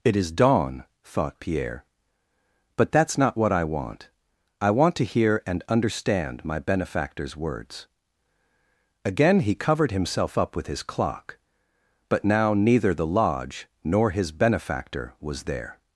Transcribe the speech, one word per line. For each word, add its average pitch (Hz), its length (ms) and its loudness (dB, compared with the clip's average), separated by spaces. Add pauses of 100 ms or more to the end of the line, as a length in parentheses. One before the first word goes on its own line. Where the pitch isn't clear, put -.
"It 113 120 4
is 90 160 0
dawn," 82 540 2 (180)
thought - 360 -6
Pierre. 64 460 -6 (880)
"But 117 160 2
that's 156 280 2
not 131 180 2
what 107 140 2
I 87 120 2
want. 71 460 -6 (500)
I 104 120 2
want 151 240 4
to 131 100 0
hear 107 400 2
and 90 240 -4
understand 101 720 -2
my 78 140 -6
benefactor's 78 800 -4
words." 71 480 -10 (1200)
Again 151 360 4
he 104 120 0
covered 156 380 0
himself 95 480 -2
up 90 160 -2
with 80 100 -4
his - 180 -8
clock, - 540 -6 (720)
but - 160 0
now 107 300 4
neither 104 400 4
the 82 100 -2
lodge 80 600 -2 (160)
nor 104 260 2
his 87 220 -2
benefactor 78 920 -2
was 73 220 -8
there. 60 340 -8 (180)